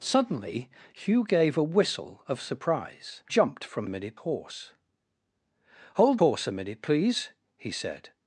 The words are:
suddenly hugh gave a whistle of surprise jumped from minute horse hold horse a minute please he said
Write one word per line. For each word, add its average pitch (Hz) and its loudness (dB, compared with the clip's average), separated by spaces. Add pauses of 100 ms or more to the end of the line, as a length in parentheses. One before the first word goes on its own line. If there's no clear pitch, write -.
suddenly 131 0 (260)
hugh 233 2
gave 165 4
a 160 2
whistle 160 -2
of 139 -4
surprise - -6
jumped - 2
from 107 -6
minute 98 -8
horse - -8 (1200)
hold 247 6
horse 156 2
a - -2
minute 98 -8
please 170 0 (260)
he - -10
said - -10 (180)